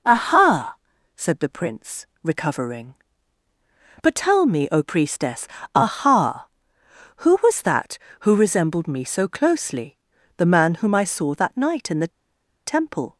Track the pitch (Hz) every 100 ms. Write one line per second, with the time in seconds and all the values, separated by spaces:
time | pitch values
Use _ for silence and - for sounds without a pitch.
0 | - 233 - - 381 165 104 - _ _
1 | _ - - - 143 - 123 110 - -
2 | - _ 165 156 160 139 123 120 123 -
3 | _ _ _ _ _ _ _ _ _ -
4 | 320 - 370 403 311 156 143 156 147 175
5 | 147 - 131 117 - - - - 226 -
6 | 277 247 135 - - _ _ _ _ -
7 | - _ 320 381 466 - 190 131 - -
8 | - - 208 208 214 196 160 170 160 135
9 | 127 - 190 - 311 330 - 127 117 _
10 | _ _ _ - 170 175 165 165 214 202
11 | 202 - 147 143 185 - 285 320 - 156
12 | 165 _ _ _ _ _ - 311 320 -
13 | 127